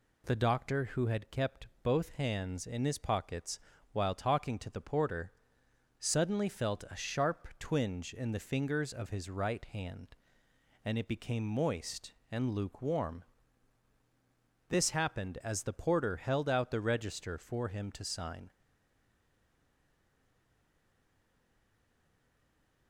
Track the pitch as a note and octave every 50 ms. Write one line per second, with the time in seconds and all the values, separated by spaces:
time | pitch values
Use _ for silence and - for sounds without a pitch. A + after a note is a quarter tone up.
0 | _ _ _ _ - - B2 A2 A#2+ A#2 B2 B2+ - - C3+ C#3 C3 G#2+ - C3
1 | B2 A2+ A2+ A2 - _ - C3 A2+ A2 - - - - - _ _ A#2+ B2+ D#3+
2 | F3+ - - - C#3+ A#2+ G#2+ G2 F#2 F#2 F#2 F2+ - - A#2 A#2 B2+ D3 D3 -
3 | - - A2+ F#2+ - - F2 E2 - - - - - - - - - _ - G#2+
4 | G2+ F#2+ F#2+ - - B2+ C#3+ D3 - - A#2 G2+ - G#2+ - G2+ - - - D3
5 | D#3 B2+ F2+ E2+ E2+ - _ _ _ _ _ _ _ _ _ _ _ _ _ _
6 | - - - D3 E3+ F3 G#3 G#3 G#3 F#3+ - - A#2+ G#2+ G#2 - - - F#2 -
7 | - - - C#3 C#3 D#3+ E3+ - - - - - - - D#3+ D3+ A#2+ G2+ F2+ F2+
8 | E2+ - - F2 B2+ A#2 G#2+ G2 - - C3+ C3+ C#3 C#3 D3 D3+ D3+ C#3 - C3
9 | G#2 - G#2+ G2 F2 F#2+ F#2 G2 G2 G#2+ A#2+ - - - - G#2+ F#2 F2+ F#2+ F#2+
10 | F2+ - - _ _ _ _ _ _ _ _ _ _ _ _ _ _ A2 A2 A2+
11 | A2+ - A#2 - - - A#2+ A2+ G#2+ G#2 G#2+ B2 D#3+ D#3+ G#2 E2 - - - -
12 | - - _ _ _ _ A2 A#2 B2+ B2 G#2 G#2 G2+ F#2 - - B2+ C#3 E3 D#3+
13 | A2 D#2+ E2+ F2 - _ _ _ _ _ _ _ _ _ _ _ _ _ _ _
14 | _ _ _ _ _ _ _ _ _ _ _ _ _ _ - F3+ E3 - - D#3
15 | D#3+ D#3+ - A2 F#2+ F#2 F2+ - - A2+ G#2+ G2 - - G#2 - - D#3+ E3+ E3+
16 | C#3 G#2+ F2+ - - B2+ C3+ C#3+ D3+ C#3+ C3 B2+ B2 - - A2+ G#2 A2+ A#2 A#2
17 | A2 G2+ - - - F#2 E2+ D#2+ - - A#2+ A#2+ B2 G#2 F#2+ G#2 G2+ G2+ G2+ -
18 | - - - - F2 D#2+ F2 F#2 F#2 F#2 _ _ _ _ _ _ _ _ _ _
19 | _ _ _ _ _ _ _ _ _ _ _ _ _ _ _ _ _ _ _ _
20 | _ _ _ _ _ _ _ _ _ _ _ _ _ _ _ _ _ _ _ _
21 | _ _ _ _ _ _ _ _ _ _ _ _ _ _ _ _ _ _ _ _
22 | _ _ _ _ _ _ _ _ _ _ _ _ _ _ _ _ _